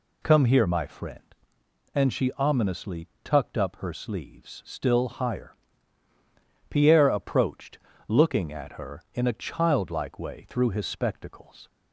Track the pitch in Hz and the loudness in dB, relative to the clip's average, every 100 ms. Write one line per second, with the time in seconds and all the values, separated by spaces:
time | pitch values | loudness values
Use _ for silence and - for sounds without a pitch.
0 | _ _ - 156 127 131 95 85 80 - | _ _ 4 4 6 4 4 0 -4 -10
1 | 78 64 _ _ _ _ _ _ _ 143 | -12 -12 _ _ _ _ _ _ _ -2
2 | 135 - 127 - 139 135 101 90 - 85 | -2 0 -4 0 0 0 0 -2 -6 -8
3 | 80 _ - 147 - 117 95 - 92 82 | -10 _ 0 0 2 -2 -2 -2 -8 -8
4 | - 98 71 - - - - - 131 120 | -8 -8 -8 -18 -20 -20 -18 -4 0 0
5 | 123 - 127 90 60 _ _ _ _ _ | 0 -4 -6 -6 -12 _ _ _ _ _
6 | _ _ _ _ _ _ _ 143 147 160 | _ _ _ _ _ _ _ 2 6 6
7 | 143 104 - 135 98 - - - _ _ | 4 2 -2 0 0 -4 -20 -20 _ _
8 | - 113 165 113 82 73 71 - 69 73 | 0 2 4 2 -4 -8 -12 -10 -12 -12
9 | _ - 123 117 - - 165 135 85 80 | _ -4 -4 -4 -10 -2 0 0 0 -4
10 | 76 - 80 67 - 120 123 101 98 - | -6 -8 -10 -10 -8 0 0 0 -4 -4
11 | 117 - - - - - - _ _ | -4 -4 -14 -16 -20 -20 -20 _ _